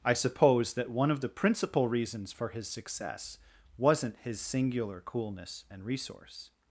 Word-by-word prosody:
I 125 - +6
suppose 125 0 +5
that 125 0 -3
one 135 +5 +3
of 145 -2 -1
the 125 - -2
principal 195 - +2
reasons 115 -4 -2
for 115 -1 -5
his 115 -3 -8
success - - -6 0.4
wasn't 135 -3 +4
his 115 -5 -5
singular 125 -7 -1
coolness 100 -6 -7
and 95 -1 -15
resource. 130 +4 -7
120 Hz, 150 wpm, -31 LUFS, 110-130 Hz, 0.4 s, I